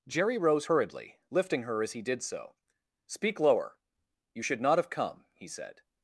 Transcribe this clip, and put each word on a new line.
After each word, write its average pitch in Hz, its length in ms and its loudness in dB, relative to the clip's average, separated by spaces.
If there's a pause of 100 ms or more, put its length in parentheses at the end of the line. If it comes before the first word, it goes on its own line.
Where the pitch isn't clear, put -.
Jerry 190 300 0
rose 156 300 4
hurriedly, 90 540 0 (100)
lifting 165 340 0
her 113 200 -2
as 107 100 -4
he 117 100 -10
did 123 200 -2
so. - 320 -10 (520)
'Speak - 340 -4
lower. 127 380 2 (560)
You 117 80 -10
should 117 200 -4
not 147 180 4
have 165 120 -2
come,' 90 440 -6
he 95 120 -18
said. - 360 -16 (200)